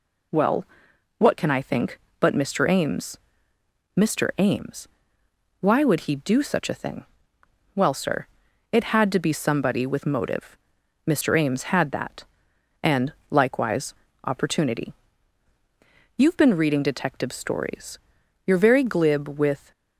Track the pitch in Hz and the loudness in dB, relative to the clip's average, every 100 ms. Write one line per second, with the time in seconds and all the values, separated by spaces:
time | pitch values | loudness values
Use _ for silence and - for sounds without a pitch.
0 | _ _ _ 156 143 - - _ _ _ | _ _ _ 0 2 0 -6 _ _ _
1 | _ _ 233 - 156 135 - 123 190 - | _ _ 2 4 -2 -2 -2 -2 -2 -8
2 | _ _ 165 135 139 - 139 185 151 - | _ _ 0 2 -4 0 2 2 0 -4
3 | - - _ _ _ _ _ _ _ - | -10 -16 _ _ _ _ _ _ _ 0
4 | 220 - - - 202 131 - - - _ | 0 0 -4 0 0 0 -6 -16 -20 _
5 | _ _ _ _ _ _ 190 247 294 160 | _ _ _ _ _ _ 0 2 2 0
6 | - 143 - 233 285 - - - - - | 0 -6 0 0 0 -4 -4 -8 -8 -10
7 | - _ _ _ _ _ _ 196 175 135 | -16 _ _ _ _ _ _ 0 0 0
8 | - - - _ _ _ _ 226 - 220 | -6 -6 -8 _ _ _ _ -2 2 0
9 | 208 190 165 143 - 147 131 120 127 143 | 2 0 -2 -2 0 0 0 -2 -2 -2
10 | 147 139 - 50 - _ _ _ _ _ | -2 -2 -2 -6 -8 _ _ _ _ _
11 | - 143 - 156 147 131 - 180 151 - | -4 -2 2 2 2 -2 0 0 0 -4
12 | - - - _ _ _ _ _ 160 135 | -10 -14 -20 _ _ _ _ _ 0 0
13 | 131 - _ 147 131 - 117 107 - _ | -2 -6 _ 2 2 0 -2 -2 -6 _
14 | _ _ - 131 156 - 143 117 - - | _ _ -8 -4 -2 0 -2 -4 -8 -14
15 | _ _ _ _ _ _ _ _ _ _ | _ _ _ _ _ _ _ _ _ _
16 | _ - 294 - 294 170 156 143 143 135 | _ 0 0 6 4 4 2 2 0 -2
17 | 143 _ 127 - - - - - - - | -8 _ -8 -6 -6 -4 -6 -8 -16 -20
18 | _ _ _ _ - 185 214 269 247 175 | _ _ _ _ -2 4 6 4 2 2
19 | 160 147 147 143 147 139 - _ _ | 2 2 -4 -2 -2 -2 -10 _ _